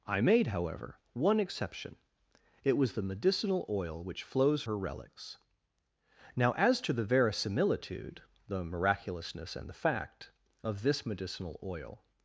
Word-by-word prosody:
I 100 -1 +1
made, 225 - +6
however, 85 -2 -5
one 195 - +4
exception; 200 -4 -4 0.7
it 135 - +5
was 130 -5 +2
the 110 - -3
medicinal 185 - +1
oil 85 -5 -3
which 90 -2 -7
flows 140 +2 +3
her 110 -2 -2
relics. 95 -3 -8 1.0
Now 120 -1 +5
as 245 +7 +4
to - - +1
the 115 -3 -1
verisimilitude, 110 -4 +1 0.3
the 95 -2 -3
miraculousness, 90 0 -2
and - - -9
the - - -17
fact, - - -2 0.3
of 105 -2 -4
this 140 +1 +1
medicinal 95 -5 -6
oil. 90 -5 -9
105 Hz, 135 wpm, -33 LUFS, 95-140 Hz, 1.0 s, made